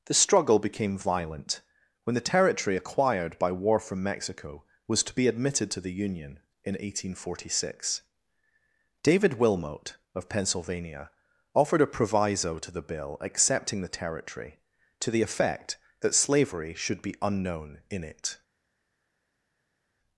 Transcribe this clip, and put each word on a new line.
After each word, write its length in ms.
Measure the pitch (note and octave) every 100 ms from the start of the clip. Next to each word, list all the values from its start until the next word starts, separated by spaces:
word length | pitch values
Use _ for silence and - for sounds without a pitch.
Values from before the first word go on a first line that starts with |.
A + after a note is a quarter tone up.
The 80 | -
struggle 420 | - - G3 C3+ G#2+
became 400 | G2+ - G#2 F#2+
violent. 640 | G2 F2+ D#2+ D2+ - - _ _ _ _
When 100 | -
the 120 | B2 -
territory 480 | F#3 F#3 - -
acquired 640 | F#2 - - C3+ G2+ E2+ -
by 140 | F2+
war 300 | F#2 G2+ A2
from 200 | - F#2+
Mexico 600 | G2 - - F2+ D2+ D2 _ _ -
was 160 | A2
to 100 | -
be 140 | - B2+
admitted 420 | A2+ C3+ C3+ G2+
to 100 | -
the 100 | F#2
Union 480 | F2+ G2+ F2 C#2+ C#2 _ _
in 140 | - G2
eighteen 360 | G#2 - F#2+
forty 480 | F#2 F#2 E2+ - -
six, 400 | - - - - _ _ _ _ _ _ _ _ _ _
David 300 | - F#3 G#3
Wilmot, 640 | A#2+ A#2 F#2+ D2+ D2+ - - _
of 140 | F2+ -
Pennsylvania, 840 | G#2+ F#2+ F#2+ E2+ F2 E2+ C#2+ D2+ _ _ _ _
offered 280 | C3+ D3 E3+
a 60 | C3+
proviso 720 | - G#2+ G#2+ G#2 G2+ F2 D#2+
to 120 | -
the 100 | F2
Bill 360 | D2 D#2+ C#2+ D2
accepting 600 | - - - C3+ - G#2
the 140 | F2+
territory, 640 | - E2+ D#2+ - - B1 - _ _ _ _
to 100 | -
the 100 | A2+
effect 560 | G#2 - C3 D2+ - - _ _
that 160 | G#2+
slavery 580 | - - C#3+ C3+ F2 D#2+
should 280 | E2 - G2+
be 140 | G2+ -
unknown 600 | G2+ G2 F#2 E2 D2+ C#2+ _
in 160 | G2
it. 320 | D#2 - - - _ _ _ _ _ _ _ _ _ _ _ _ _ _ _ _ _